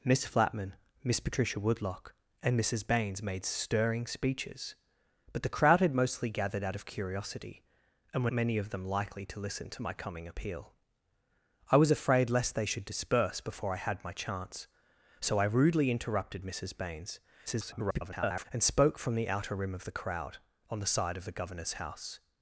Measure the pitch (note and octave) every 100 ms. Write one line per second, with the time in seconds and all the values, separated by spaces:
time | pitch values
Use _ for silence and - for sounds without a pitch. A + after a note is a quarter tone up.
0 | - C3 - A#2+ A2 G#2+ F#2+ - _ _
1 | B2 A#2 - - A#2 G#2 G#2 A#2 G2 F2+
2 | - _ _ _ - A#2+ A2 A2 - A#2
3 | G#2 F#2+ G2+ F#2+ - - - A2 A2+ A#2
4 | A#2 - C3+ C3 - - - - _ _
5 | _ _ - - - - D3+ F3 F3+ B2+
6 | B2+ - A#2+ G#2+ G2+ G#2 G2 F#2+ - -
7 | F#2+ F#2+ - - G#2+ - _ _ _ _
8 | _ C3 A#2+ A#2+ A#2 A2 G2+ F#2+ F#2+ G2
9 | G2+ - G2+ G#2 G2 - - - G2 -
10 | G#2 E2 E2 - G#2 E2 - _ _ _
11 | _ _ _ _ _ _ - C#3+ D3+ C#3+
12 | - B2+ A#2+ B2 A#2+ - G#2+ A2 G2+ -
13 | - B2 F#2+ - - - G2+ F#2+ - G2+
14 | F2 F2 - F#2+ F2+ - - _ _ _
15 | _ _ - G#2+ G2+ A#2 D#3 D#3+ C3+ A#2+
16 | - G#2 - F#2+ F#2+ - F#2 - F2+ D#2
17 | F#2 - _ _ - A2+ - - G2+ -
18 | G#2 F#2 G#2 F2+ - B2 B2 - C#3 -
19 | - A2+ G#2 G2 - G2 F#2+ F#2 - -
20 | - F2 C#2+ - _ _ _ A2 G2 -
21 | F2 F2 F#2 F2+ F2+ F2 E2 - D#2 -
22 | - - _ _